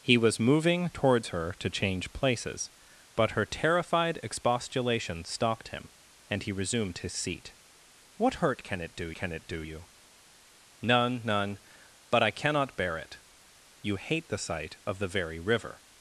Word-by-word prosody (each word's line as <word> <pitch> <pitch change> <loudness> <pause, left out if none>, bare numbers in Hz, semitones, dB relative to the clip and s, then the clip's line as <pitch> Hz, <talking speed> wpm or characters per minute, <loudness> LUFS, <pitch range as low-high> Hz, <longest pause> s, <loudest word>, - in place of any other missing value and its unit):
He 125 -1 +8
was 115 -2 +4
moving 165 +8 +5
towards 130 -6 +3
her 85 0 -4
to 95 - -2
change 95 -2 -1
places, 130 -5 -1 0.4
but - - +4
her - - +1
terrified 165 0 +2
expostulation 120 -5 -1
stopped 115 +2 -1
him - - -11 0.4
and 105 -1 -2
he 105 - -4
resumed 95 0 -1
his - - -7
seat. - - -4 0.6
'What - - +3
hurt - - 0
can 95 -4 -5
it 85 - -9
do 85 -3 -7
can 90 0 -5
it 80 - -9
do 80 -3 -7
you?' 80 +2 -12 1.0
'None, 120 +2 +4
none. 100 -2 0 0.5
But 120 -1 +7
I 110 - +5
cannot 145 -1 +1
bear 85 -3 -1
it.' - - -11 0.6
'You 105 -1 -1
hate 155 +11 -3
the 105 - -2
sight 80 -4 -5
of 105 -2 -3
the 100 -1 -2
very 85 -3 -3
river. 110 +5 -1
110 Hz, 160 wpm, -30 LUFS, 90-125 Hz, 1.0 s, He